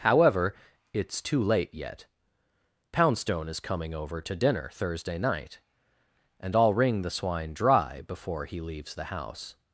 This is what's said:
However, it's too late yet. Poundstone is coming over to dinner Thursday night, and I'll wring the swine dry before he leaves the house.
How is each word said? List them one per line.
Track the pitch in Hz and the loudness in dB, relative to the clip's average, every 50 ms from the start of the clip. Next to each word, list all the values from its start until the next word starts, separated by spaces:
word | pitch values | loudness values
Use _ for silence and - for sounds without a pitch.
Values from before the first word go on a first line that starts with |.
However, | - 110 117 147 170 151 104 92 87 101 - - - _ _ _ _ _ - | 6 6 6 8 8 6 6 4 0 0 -2 -6 -20 _ _ _ _ _ -4
it's | 110 95 - - - | -4 -4 -4 -8 -10
too | _ - 151 139 104 | _ -2 0 2 2
late | 98 110 95 85 - - | 4 2 2 2 -2 -6
yet. | 78 69 58 - - - _ _ _ _ _ _ _ _ _ _ _ _ _ _ _ _ _ | -10 -10 -10 -10 -14 -20 _ _ _ _ _ _ _ _ _ _ _ _ _ _ _ _ _
Poundstone | - 170 170 156 120 - - - 95 82 78 80 | 0 2 4 4 4 0 -2 -2 -2 -2 -4 -6
is | 78 - | -8 -8
coming | - - 98 85 80 80 80 | -6 -4 -4 -4 -4 -4 -6
over | 78 90 85 85 82 | -6 -6 -6 -8 -8
to | - - 98 | -6 -6 -4
dinner | 85 113 139 127 82 65 - | 0 2 2 2 0 -6 -10
Thursday | - - 101 87 82 82 - - 85 | -6 -4 -4 -4 -4 -4 -6 -6 -4
night, | 85 104 135 98 76 64 - - - _ _ _ _ _ _ _ _ _ _ _ _ _ _ _ _ | -2 -2 -2 -2 -4 -6 -12 -20 -20 _ _ _ _ _ _ _ _ _ _ _ _ _ _ _ _
and | - 95 90 | -6 0 4
I'll | 113 117 110 98 | 4 4 6 4
wring | 110 131 127 113 101 | 4 2 2 2 0
the | 90 87 | -2 -4
swine | - - - 92 85 82 80 80 | -6 -4 -4 -2 -2 -2 -4 -6
dry | 78 - 104 127 135 110 76 64 67 69 73 | -6 0 4 4 4 4 4 0 -10 -14 -10
before | - 104 - - 98 85 73 71 | -10 -12 -8 -6 -6 -6 -6 -6
he | - 95 85 | -6 -8 -8
leaves | 82 82 80 76 73 - - | -6 -6 -8 -10 -10 -12 -10
the | - 78 | -10 -10
house. | - 98 85 67 55 - - - - - _ _ _ | -8 -6 -8 -8 -8 -10 -12 -14 -16 -18 _ _ _